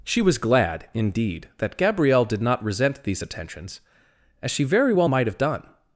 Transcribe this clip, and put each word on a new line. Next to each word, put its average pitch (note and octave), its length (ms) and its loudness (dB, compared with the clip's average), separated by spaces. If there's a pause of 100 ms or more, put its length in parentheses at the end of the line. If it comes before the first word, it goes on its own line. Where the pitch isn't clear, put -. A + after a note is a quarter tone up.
She - 180 -2
was F#3 160 4
glad, A2 560 0
indeed, G#2+ 560 -2 (100)
that - 180 -4
Gabrielle D3+ 480 4
did A2 160 -4
not A#2+ 220 0
resent A#2 400 -2
these F#2+ 200 -4
attentions, - 580 -14 (640)
as - 80 -4
she - 140 -2
very A3 300 2
well F3 160 4
might C3 200 2
have F#2+ 120 -4
done. C3+ 280 -4 (280)